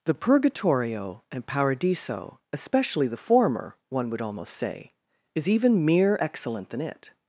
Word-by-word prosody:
The 160 - +2
'Purgatorio' 130 - +1
and 125 -2 -8
'Paradiso,' 140 +6 -1
especially 255 - 0
the 115 -1 -7
former, 235 - +2
one 130 -2 -3
would 115 0 -5
almost 105 -2 -7
say, - - -7 0.4
is 160 0 -2
even 220 -4 +4
mere 185 +6 +5
excellent 115 -10 -5
than - - -7
it. - - -8
155 Hz, 140 wpm, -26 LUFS, -, 0.4 s, mere